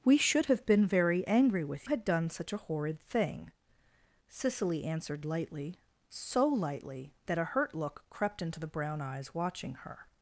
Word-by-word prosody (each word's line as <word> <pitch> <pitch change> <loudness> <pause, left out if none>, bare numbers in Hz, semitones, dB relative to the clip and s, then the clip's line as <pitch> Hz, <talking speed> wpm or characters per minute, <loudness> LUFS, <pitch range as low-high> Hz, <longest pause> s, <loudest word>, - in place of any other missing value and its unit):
"We 270 +2 +9
should 300 0 +5
have 260 -5 +3
been 210 -1 +6
very 180 -1 +3
angry 225 -5 +5
with 145 - -7
had 285 -6 -1
done 165 -4 +1
such 170 +2 -8
a - - -2
horrid 155 -4 -4
thing," 230 -3 -1 0.8
Cicely 205 - -2
answered 155 -2 -5
lightly, 160 0 -5 0.3
so 255 +2 +1
lightly, 140 - -3
that 170 -3 -1
a 165 - +2
hurt 270 - 0
look 150 -2 -6
crept 205 -2 -3
into 165 -2 -5
the 160 - -6
brown 150 -1 -4
eyes 135 0 -8
watching 180 +2 -4
her. - - -15
170 Hz, 170 wpm, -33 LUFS, 150-210 Hz, 0.8 s, We